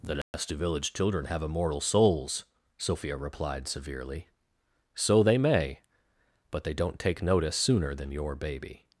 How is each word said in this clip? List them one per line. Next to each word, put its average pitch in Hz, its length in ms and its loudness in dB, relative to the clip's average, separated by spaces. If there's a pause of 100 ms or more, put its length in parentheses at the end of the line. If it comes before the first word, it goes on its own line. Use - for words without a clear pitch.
"The 78 120 -6
'nasty - 400 -6
village 78 380 -2
children' 95 320 -2
have 80 180 -4
immortal 78 380 -2
souls," 95 640 4 (320)
Sophia 73 400 -4
replied 69 500 -6
severely. 69 640 -8 (680)
"So 107 280 6
they 110 140 6
may; 104 440 2 (680)
but 82 140 -6
they 80 100 -4
don't 87 260 -2
take - 220 -2
notice 87 340 2
sooner 85 380 2
than 69 180 -8
your 73 240 -4
baby. 69 520 -10 (140)